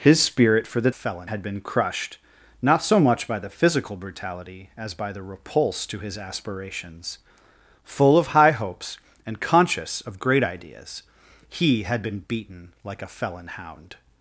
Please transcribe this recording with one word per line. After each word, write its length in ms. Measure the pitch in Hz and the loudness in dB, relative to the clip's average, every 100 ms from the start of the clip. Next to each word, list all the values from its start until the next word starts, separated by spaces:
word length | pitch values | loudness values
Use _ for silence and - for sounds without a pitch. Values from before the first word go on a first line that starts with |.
His 180 | 143 160 | 8 6
spirit 460 | - - 113 110 | 2 4 4 4
for 160 | 113 120 | 0 -2
the 80 | 120 | -2
felon 400 | - 120 90 | -2 -8 -8
had 160 | 87 104 | -10 -8
been 180 | 98 101 | -8 -8
crushed, 600 | - 123 104 - - - _ _ _ _ | -2 0 0 -2 -10 -14 _ _ _ _
not 220 | 127 156 | 2 2
so 180 | - 214 | 4 6
much 260 | 139 113 - | 6 4 -2
by 120 | 107 | -6
the 100 | 98 | -8
physical 480 | - 170 151 - 98 | 2 2 2 -4 -10
brutality 720 | 98 - 95 90 92 95 95 - | -10 -10 -10 -10 -12 -18 -18 -12
as 160 | 110 | -12
by 180 | - 104 | -8 -8
the 120 | 98 | -8
repulse 640 | 95 95 - 151 123 - - | -12 -16 -2 0 0 -4 -8
to 120 | 101 | -8
his 200 | 104 98 | -8 -10
aspirations. 1000 | 95 - - 95 95 - 87 82 85 - _ _ _ _ _ _ | -10 -10 -10 -10 -10 -12 -14 -14 -14 -14 _ _ _ _ _ _
Full 360 | - - 139 160 | -18 2 4 6
of 80 | 165 | 4
high 240 | 151 151 | 6 6
hopes, 480 | 120 101 87 - - _ _ | 4 -6 -8 -14 -16 _ _
and 160 | - 110 | -12 -8
conscious 600 | - 170 175 - 80 - | 2 4 4 -2 -6 -10
of 160 | - 98 | -12 -6
great 240 | 127 135 | 0 2
ideas, 580 | 104 87 85 55 - - _ _ _ _ _ | 0 -6 -16 -18 -18 -18 _ _ _ _ _
he 360 | - 170 117 | 0 2 2
had 180 | 95 120 | 0 -4
been 220 | 104 101 - | -4 -8 -6
beaten 400 | 113 104 90 87 _ | -8 -8 -18 -20 _
like 160 | 104 98 | -12 -12
a 60 | 95 | -12
felon 400 | - 104 87 87 | -8 -8 -8 -14
hound. 480 | - 85 82 90 - _ _ | -14 -16 -18 -20 -20 _ _